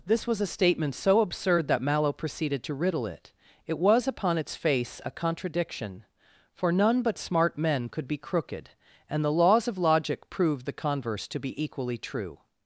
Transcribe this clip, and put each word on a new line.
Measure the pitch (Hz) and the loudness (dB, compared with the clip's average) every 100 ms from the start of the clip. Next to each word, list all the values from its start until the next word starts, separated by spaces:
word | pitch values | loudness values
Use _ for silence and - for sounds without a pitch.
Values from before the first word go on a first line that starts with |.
This | - 226 | 0 0
was | - 202 | 0 -2
a | 202 | -2
statement | - 180 170 151 | 2 2 2 -2
so | - 196 208 | 0 4 4
absurd | 202 - 190 170 147 | 4 -2 2 2 2
that | 131 | 0
Mallow | 135 151 147 | 2 2 2
proceeded | 143 156 - 151 135 | 0 -6 -4 -2 -2
to | - | -4
riddle | 139 180 165 | -2 0 0
it. | 110 80 - _ _ _ - | -4 -6 -14 _ _ _ -6
It | 165 | 0
was, | 185 233 254 | 4 4 2
upon | - 185 165 | -2 0 0
its | 147 | -4
face, | - 165 131 120 - | -2 2 2 0 -6
a | 131 | -10
contradiction, | - 165 165 175 165 170 - 107 92 - _ _ _ _ | -4 -4 -2 -4 -4 -4 -6 -8 -8 -18 _ _ _ _
for | _ 175 | _ 0
none | 180 208 254 | 4 4 2
but | 233 - | 0 -4
smart | - 175 165 - | -2 2 2 2
men | 165 139 120 | 0 0 -2
could | - 131 | -6 -6
be | 147 | -8
crooked, | - 175 - 85 71 _ _ _ _ | -2 -2 -2 -10 -12 _ _ _ _
and | 151 | -2
the | 151 | 0
laws | 160 170 226 233 | 4 6 6 2
of | 185 | 0
logic | 165 156 - 135 - | 2 2 2 -6 -6
proved | - 170 139 | 0 0 0
the | 131 | -4
converse | - 151 143 117 107 - | -4 -4 -2 -2 -6 -6
to | 139 | -6
be | 131 - | -6 -4
equally | 151 - 123 120 | -6 -4 -4 -4
true. | - 123 92 71 _ _ | -6 -6 -6 -10 _ _